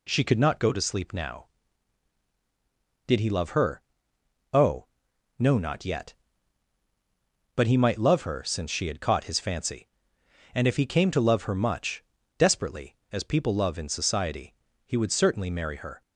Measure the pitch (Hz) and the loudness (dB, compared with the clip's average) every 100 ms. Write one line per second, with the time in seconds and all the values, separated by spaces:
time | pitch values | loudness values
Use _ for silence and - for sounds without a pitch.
0 | - - 127 110 147 - 117 123 - 101 | -4 -4 2 2 2 2 0 0 -2 -4
1 | 90 92 73 62 - _ _ _ _ _ | -4 -6 -8 -10 -18 _ _ _ _ _
2 | _ _ _ _ _ _ _ _ _ _ | _ _ _ _ _ _ _ _ _ _
3 | - 120 107 98 85 151 104 67 _ _ | 0 2 2 0 0 0 0 -2 _ _
4 | _ _ _ _ _ 139 120 64 _ _ | _ _ _ _ _ 4 4 2 _ _
5 | _ _ _ _ 123 127 80 71 90 80 | _ _ _ _ 2 2 0 -6 -4 -6
6 | - _ _ _ _ _ _ _ _ _ | -8 _ _ _ _ _ _ _ _ _
7 | _ _ _ _ _ - 117 127 120 104 | _ _ _ _ _ 0 2 4 4 2
8 | 123 175 - 69 - - 80 - 85 73 | 2 2 0 -8 -6 -6 -6 -4 -4 -4
9 | - 95 - 92 - 82 - - _ _ | 0 0 0 -6 -4 -4 -6 -10 _ _
10 | _ _ _ _ - 120 123 131 135 160 | _ _ _ _ -8 0 0 2 0 2
11 | 190 147 113 113 - 98 113 82 - - | 2 4 4 2 0 -2 -2 -2 -6 -10
12 | _ _ _ _ 185 - 80 76 69 _ | _ _ _ _ 2 2 -6 -10 -16 _
13 | _ 101 - 151 131 101 95 80 73 - | _ -8 -2 -2 0 0 0 -2 -8 -4
14 | - 104 87 71 67 _ _ _ _ 120 | -2 -2 -4 -6 -14 _ _ _ _ -2
15 | 107 - 190 - 90 87 80 73 78 - | 0 2 2 2 -4 -2 -4 -6 -12 -16
16 | _ | _